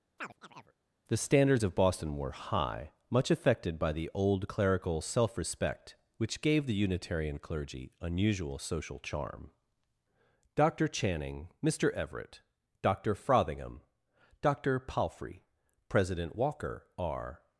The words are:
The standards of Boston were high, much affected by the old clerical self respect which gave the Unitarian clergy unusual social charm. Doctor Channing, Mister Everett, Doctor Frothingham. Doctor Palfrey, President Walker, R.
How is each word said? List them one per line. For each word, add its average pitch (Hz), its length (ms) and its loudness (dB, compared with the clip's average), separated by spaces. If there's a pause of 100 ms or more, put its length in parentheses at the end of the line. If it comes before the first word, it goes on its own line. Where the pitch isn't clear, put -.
(1080)
The 113 80 2
standards 139 460 4
of 95 140 0
Boston 82 420 2
were 67 140 -4
high, 65 580 -4 (220)
much 127 180 2
affected 107 480 2
by 80 140 0
the 80 220 -4
old 98 360 2
clerical 92 540 0
self - 360 0
respect - 580 -4 (220)
which - 240 -4
gave 151 260 2
the 113 80 0
Unitarian 85 640 0
clergy 71 600 -8
unusual 87 580 0
social 73 420 -6
charm. 73 520 -8 (1040)
Doctor 156 320 4
Channing, 76 600 -2 (120)
Mister 156 300 2
Everett, 64 500 -8 (400)
Doctor 98 340 2
Frothingham. 71 680 2 (600)
Doctor 139 380 0
Palfrey, - 640 -4 (460)
President 90 480 2
Walker, 110 520 -4 (120)
R. 67 420 -4 (200)